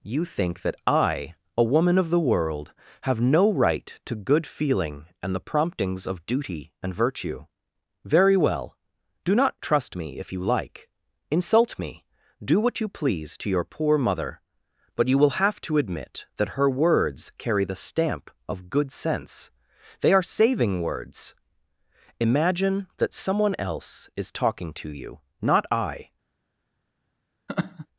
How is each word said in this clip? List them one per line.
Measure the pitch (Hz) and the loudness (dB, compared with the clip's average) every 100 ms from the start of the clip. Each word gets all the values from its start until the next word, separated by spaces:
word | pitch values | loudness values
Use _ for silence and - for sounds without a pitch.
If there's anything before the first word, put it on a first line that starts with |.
You | 101 135 | -4 -4
think | 170 - 90 85 | -4 -2 -2 -2
that | 87 - - | -4 -2 0
I, | 151 104 76 71 - _ | 2 0 -2 -8 -14 _
a | - | 0
woman | 117 147 175 180 | 2 4 4 2
of | 165 | 2
the | 170 | 0
world, | 147 98 80 76 71 _ - - | 2 2 0 -4 -8 _ -20 -8
have | - 113 | -4 0
no | 123 156 208 | 4 4 4
right | 170 98 80 - - | 4 2 2 -6 -18
to | - | -8
good | 110 98 156 160 | -6 2 2 2
feeling | - 151 110 80 73 76 _ | -4 0 2 0 -6 -14 _
and | 95 | -4
the | 92 - | -4 -2
promptings | 151 170 - 95 92 92 | -2 -2 -2 -2 -2 -4
of | 90 | -6
duty | - 127 135 80 76 _ | -2 -4 -2 -8 -8 _
and | 92 | -6
virtue. | 87 120 - 85 67 73 _ _ _ _ _ | 0 -2 0 -6 -8 -12 _ _ _ _ _
Very | 101 156 196 | 2 4 6
well, | 196 139 78 62 _ _ _ _ _ | 4 4 0 -6 _ _ _ _ _
do | - | 0
not | 208 277 _ | 2 2 _
trust | - 151 - 90 | 0 0 0 -6
me, | 78 65 | -8 -8
if | - | -8
you | 92 | -4
like: | 95 120 73 - - _ _ _ _ | 0 0 -2 -14 -20 _ _ _ _
insult | 165 180 220 240 - | 0 4 4 4 -2
me, | 82 - _ _ _ _ | -8 -10 _ _ _ _
do | 107 185 | 0 2
what | 233 - | 2 -2
you | 214 | -8
please | - 143 87 78 - | -2 -2 0 -4 -6
to | 107 | 0
your | 90 85 | 0 -2
poor | - 151 151 | -4 0 2
mother; | 113 80 69 - _ _ _ _ _ - | 2 0 -4 -10 _ _ _ _ _ 0
but | 127 | 2
you | 135 | 4
will | 143 - | 4 4
have | 196 - | -2 -2
to | - 151 | -2 -2
admit | 110 82 64 - - - | 0 -6 -8 -14 -16 -4
that | 101 135 | -4 0
her | 139 | 0
words | 127 165 143 80 69 - - | 2 2 2 2 -2 -8 -4
carry | 120 101 95 | -2 0 0
the | 95 | -2
stamp | - - 160 76 - _ - | -2 0 -2 -4 -10 _ -10
of | 92 90 | -10 -2
good | 143 139 | -2 0
sense, | - 160 104 - - - _ _ _ - - | 0 0 -4 -4 -6 -8 _ _ _ -20 0
they | 151 | 2
are | 190 175 - | 2 2 2
saving | 226 233 110 92 | 2 4 0 0
words! | 82 67 64 - - - _ _ _ _ _ _ _ _ | -2 -4 -6 -6 -6 -10 _ _ _ _ _ _ _ _
Imagine | 113 135 170 180 196 196 190 _ | 0 2 2 0 0 -2 -6 _
that | 117 | 0
someone | - - 202 208 - | 0 0 2 0 0
else | 95 78 - - - - | -2 -4 -4 -4 -4 -4
is | 98 | -4
talking | - 120 - 85 | 0 0 0 -8
to | - 80 | -8 -10
you, | 73 57 60 _ _ | -8 -10 -14 _ _
not | 113 180 - | 0 0 0
I | 117 92 69 - _ _ _ _ _ _ _ _ _ _ _ _ _ - - - - - | -2 -2 -8 -16 _ _ _ _ _ _ _ _ _ _ _ _ _ -8 -6 -6 -12 -20